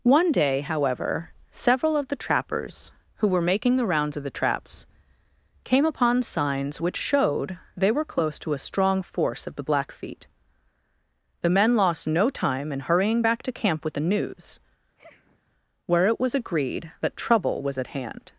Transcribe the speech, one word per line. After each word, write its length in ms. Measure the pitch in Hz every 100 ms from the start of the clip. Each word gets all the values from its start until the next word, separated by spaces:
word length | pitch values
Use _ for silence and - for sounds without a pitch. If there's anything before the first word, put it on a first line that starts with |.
One 280 | 240 285 359
day, 300 | 226 143 135
however, 680 | 143 156 139 127 - 82 170 - -
several 440 | - - 254 311
of 120 | 302 277
the 80 |
trappers 760 | 269 - 143 - 73 - - - - _ _
who 100 | 208
were 140 | 180
making 340 | 170 202 247
the 100 | 254
rounds 320 | 226 156 147 147
of 60 |
the 80 | 139
traps, 560 | - 127 - - - - _ _ _ _ _ _ _
came 220 | - 262
upon 380 | 311 - 240 247
signs 580 | 247 - 147 139 139 -
which 160 | 170 -
showed 640 | - 285 196 143 139 180 -
they 160 | - 190
were 140 | 247
close 340 | 311 - 156 -
to 140 | 160
a 60 | 143
strong 440 | - - 190 190
force 420 | - - 143 -
of 120 | - 147
the 60 |
Blackfeet. 680 | 135 143 - - 170 - - _ _ _ _ _ _ _ _ _ _ _
The 80 | 175
men 260 | 185 220
lost 320 | 240 185 165 -
no 220 | 160 233
time 420 | - 156 131 151
in 80 | 135
hurrying 440 | 135 175 202 233
back 200 | 226 233
to 100 | -
camp 320 | - 202 156
with 100 | 156
the 80 | -
news, 580 | 160 202 131 - - - _ _ _ _ 679 _ _ _ _ _ _ _ -
where 220 | 170 196
it 120 | 233
was 140 | 247
agreed 580 | 269 - 165 131 90 160 -
that 160 | 160 -
trouble 460 | - 226 135 78
was 160 | 139 135
at 180 | 127 139
hand. 320 | 123 - -